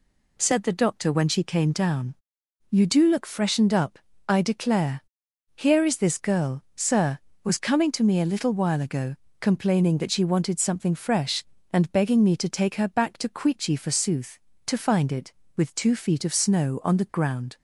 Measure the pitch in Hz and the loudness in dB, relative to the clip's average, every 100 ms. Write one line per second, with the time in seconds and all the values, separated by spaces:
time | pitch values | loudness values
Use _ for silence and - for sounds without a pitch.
0 | _ _ _ _ - 247 214 180 233 - | _ _ _ _ 0 0 0 0 -2 0
1 | 165 151 160 - 170 175 156 151 185 139 | -2 0 0 0 -2 0 0 0 -2 -2
2 | 127 - _ _ _ _ _ 196 190 277 | -4 -10 _ _ _ _ _ 2 4 4
3 | 330 320 - - 208 - 214 202 147 - | 4 2 -4 -4 -2 2 2 2 0 -6
4 | _ - - 196 190 220 240 214 147 135 | _ -16 0 0 0 -2 0 0 0 -4
5 | _ _ _ _ _ - 277 311 320 - | _ _ _ _ _ -2 2 4 2 0
6 | 185 - - 190 139 135 _ - - 214 | -2 0 -2 0 -2 -4 _ -8 0 2
7 | 156 143 - - 202 - - 294 320 - | 0 -2 -12 -10 -6 -4 0 0 0 2
8 | 220 180 165 202 254 196 185 156 139 139 | 2 2 0 0 -2 0 0 -2 -2 -4
9 | 131 139 - _ 208 185 196 185 175 160 | -6 -8 -18 _ 0 0 2 2 4 2
10 | - - 175 180 175 180 - 180 180 170 | -2 -2 0 0 -2 -2 -2 -2 -2 -4
11 | - 220 139 - - - _ 180 170 196 | -2 -2 -2 -6 -10 -20 _ 0 2 0
12 | 202 240 202 170 185 - 190 - 214 - | 2 4 4 2 -2 -2 -2 -2 -2 0
13 | 233 - 233 - 294 277 - 147 - - | -2 -4 -10 -2 -2 -2 -2 -2 -2 -4
14 | - 147 127 - _ - - 247 - 202 | -2 -2 -4 -18 _ -16 -8 -4 0 2
15 | 139 135 - _ - - 156 - 226 240 | 0 -4 -8 _ -12 -4 -4 0 0 0
16 | - 156 170 - - 196 139 131 175 180 | 0 -2 -2 -2 0 2 0 -2 0 0
17 | - - 147 127 123 - | 0 -2 -2 -2 -8 -12